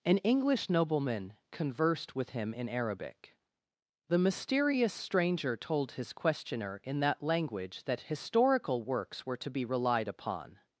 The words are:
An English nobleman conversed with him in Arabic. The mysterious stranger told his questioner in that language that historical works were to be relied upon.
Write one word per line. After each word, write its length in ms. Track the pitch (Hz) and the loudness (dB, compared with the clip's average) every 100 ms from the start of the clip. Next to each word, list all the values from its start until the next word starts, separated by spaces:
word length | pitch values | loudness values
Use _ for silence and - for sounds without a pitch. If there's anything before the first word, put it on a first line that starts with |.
An 140 | 175 190 | 4 4
English 480 | 214 269 269 262 - | 4 4 4 0 2
nobleman 680 | 170 160 151 139 110 95 - _ | 2 4 2 0 -2 -4 -12 _
conversed 640 | - 151 120 160 165 - | -4 -4 2 2 2 -4
with 140 | 131 123 | -6 -4
him 260 | 120 107 | -2 -4
in 120 | 113 120 | -4 -4
Arabic. 680 | 120 117 95 71 - - _ _ _ _ _ _ _ _ | -2 -2 -4 -8 -12 -20 _ _ _ _ _ _ _ _
The 100 | 175 | 2
mysterious 760 | 185 - - 269 285 262 226 | 2 0 -2 2 2 2 0
stranger 640 | - - 190 175 175 139 | 0 0 2 2 0 -2
told 360 | 117 - 156 135 | -4 -2 -2 -2
his 200 | - 123 | -6 -8
questioner 680 | - 165 151 - 120 101 98 | 0 0 0 -4 -4 -4 -6
in 180 | 127 143 | -4 0
that 200 | 143 - | 2 2
language 640 | 147 165 160 101 92 - | 0 0 0 -4 -6 -8
that 180 | - 123 | -4 -4
historical 800 | - 151 - 226 262 262 - 123 | -4 -6 0 2 4 2 0 -2
works 460 | 110 123 92 - - | 0 -2 -2 -8 -6
were 100 | 123 | -6
to 140 | 143 | -4
be 120 | 131 | -4
relied 440 | 117 127 123 117 104 | -2 0 2 2 0
upon. 520 | 98 113 90 76 - _ _ | -4 -6 -6 -8 -20 _ _